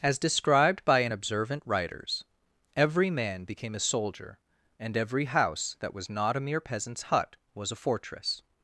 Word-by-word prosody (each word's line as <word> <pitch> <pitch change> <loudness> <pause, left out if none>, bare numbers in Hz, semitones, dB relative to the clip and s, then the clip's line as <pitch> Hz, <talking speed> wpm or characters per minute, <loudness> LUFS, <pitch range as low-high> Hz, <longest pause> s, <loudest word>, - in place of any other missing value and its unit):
As 140 -1 +3
described 155 +3 +5
by 130 - +7
an 120 -2 0
observant 110 +7 -3
writers, 95 -7 -2 0.5
"every 160 +7 +4
man 105 - -3
became 110 +3 -9
a - - -7
soldier 105 -2 -1 0.4
and 115 +1 -7
every 130 +6 0
house 130 - +1
that - - -6
was 95 0 -9
not 105 +5 0
a - - -1
mere 150 +4 -2
peasant's 120 -1 -6
hut - - +1 0.2
was 100 -1 -4
a - - -7
fortress." - - -3
120 Hz, 165 wpm, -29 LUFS, 105-140 Hz, 0.5 s, by